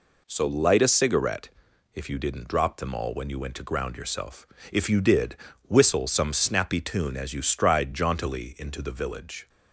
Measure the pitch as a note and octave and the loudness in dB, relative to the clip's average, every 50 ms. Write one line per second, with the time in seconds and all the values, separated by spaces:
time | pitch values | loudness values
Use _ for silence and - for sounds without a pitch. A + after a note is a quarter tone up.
0 | _ _ _ _ _ _ - - D#2 D2 C#2+ D2 D#2 F2 G2 A2 C3 C3 - - | _ _ _ _ _ _ -2 -2 0 0 0 2 4 6 6 6 6 4 4 4
1 | C3+ C3 F#2+ D2+ C2 A#1 G#1+ - - - _ - _ _ _ _ _ _ _ - | 2 4 2 2 2 0 -4 -6 -12 -18 _ -20 _ _ _ _ _ _ _ -10
2 | - - C#2 C2 C#2+ C#2+ B1+ C2 A#1+ - - E2 D#2+ E2 - - - C2 B1+ A1+ | -8 -6 -6 -4 -4 -4 -4 -6 -8 -2 0 0 0 0 -2 -6 -8 -6 -6 -4
3 | A1+ A#1 A#1 C2 C#2 C#2+ C2+ C2+ C#2 B1+ B1 - C2 - D#2+ C#2+ C2 B1+ B1 A#1+ | -6 -6 -6 -6 -6 -6 -6 -6 -6 -8 -10 -10 -8 -4 -4 -4 -4 -6 -8 -8
4 | B1 - - - G1+ - - - - _ - - - - - G#2 G2 - G#2+ G2+ | -8 -8 -8 -8 -8 -10 -14 -20 -20 _ -20 -20 -18 -4 -2 -2 0 2 2 4
5 | F#2+ A2+ G2+ C#2 A#1+ B1 - - - - - _ _ _ - C3 C#3 - - C#2+ | 6 6 6 6 4 -2 -8 -14 -18 -20 -20 _ _ _ 6 6 6 6 4 0
6 | C2 C2 - - D#2 D2+ D2 - - - A2 F#2+ F2+ - F#2+ E2+ D#2+ - - G2 | -2 0 0 0 0 0 0 -2 -2 2 2 0 0 2 -2 -2 -2 -2 -2 -2
7 | D#2+ C#2+ C2 C2 C2+ C2+ D2+ C#2 - - - - G#2+ F2+ D#2+ D2+ C#2+ C2+ C2+ - | -2 -2 -2 -4 -6 -6 -6 -4 -2 -2 0 2 4 4 4 4 2 -2 -2 -2
8 | E2+ E2+ E2 D#2+ - D2+ C2+ B1+ A#1+ A#1+ B1 - - C#2+ - - C#2 C#2 B1+ B1+ | 0 0 0 -2 -4 -6 -6 -6 -8 -12 -12 -10 -10 -8 -8 -8 -8 -8 -6 -6
9 | D2 B1+ A#1+ - A#1 - - - - _ _ _ _ _ | -6 -6 -6 -10 -12 -14 -16 -16 -16 _ _ _ _ _